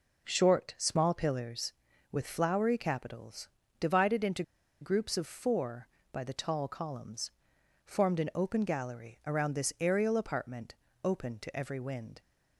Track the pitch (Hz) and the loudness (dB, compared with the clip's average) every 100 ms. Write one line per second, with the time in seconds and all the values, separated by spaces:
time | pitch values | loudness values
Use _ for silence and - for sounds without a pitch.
0 | _ _ - - 185 180 - - - 160 | _ _ -4 4 6 6 2 -4 0 4
1 | 165 170 156 127 117 117 - _ _ _ | 2 2 0 0 -4 -6 -8 _ _ _
2 | _ 143 - - 165 196 226 240 165 131 | _ -6 -4 0 2 2 2 0 0 -4
3 | - 117 110 - - _ _ _ 165 185 | -6 -14 -14 -14 -16 _ _ _ 4 6
4 | 202 226 202 180 170 _ _ _ 143 196 | 6 4 0 -2 -6 _ _ _ 0 0
5 | 220 - 123 - 247 220 123 117 - _ | 2 -4 -4 -4 0 2 0 -6 -14 _
6 | _ 135 127 135 - 156 139 - 160 127 | _ -8 -6 -4 -2 -2 -2 -4 -6 -6
7 | 104 113 - _ _ _ _ _ - - | -10 -8 -10 _ _ _ _ _ -6 2
8 | 190 170 156 - 190 226 202 147 123 120 | 4 4 0 0 0 0 0 0 -2 -8
9 | 117 117 147 151 151 143 135 - 170 196 | -14 -12 -4 0 0 0 -2 0 2 4
10 | 220 226 214 139 - 123 113 - _ _ | 2 2 0 -4 -4 -10 -12 -18 _ _
11 | 185 185 123 110 - 131 135 135 127 127 | -2 0 -4 -6 -6 -6 -4 -6 -4 -6
12 | 110 98 _ _ _ | -8 -16 _ _ _